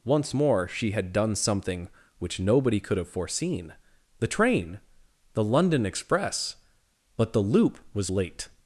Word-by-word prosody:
Once 145 +1 +1
more 130 -10 +3
she 110 +2 -3
had 95 -3 -3
done 105 0 +1
something 95 -3 -1 0.3
which 90 0 -5
nobody 105 +3 +3
could 105 +1 -3
have 90 -1 -4
foreseen. 90 - -4 0.5
The - - 0
train 90 +4 +2 0.5
the 110 - +1
London 140 - +3
express, 85 -4 -1 0.6
but 115 - 0
the 110 - +4
loop 100 - +3
was 100 -2 -2
late. 95 -3 -3
105 Hz, 145 wpm, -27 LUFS, 90-120 Hz, 0.6 s, the